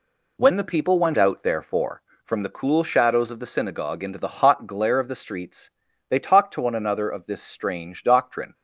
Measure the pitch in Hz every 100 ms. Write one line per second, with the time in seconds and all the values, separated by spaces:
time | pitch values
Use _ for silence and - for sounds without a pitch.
0 | _ _ _ - 254 202 196 165 175 185
1 | 165 135 101 - 92 80 - 90 78 -
2 | _ _ - 107 98 - 135 156 160 135
3 | 120 120 117 117 120 - 107 82 76 82
4 | 95 95 95 - 135 - 113 101 110 127
5 | 123 127 - 95 90 - - _ _ _
6 | _ 131 - 190 196 - 123 113 104 104
7 | 107 98 90 98 - - 101 87 85 90
8 | 120 123 - - 71 -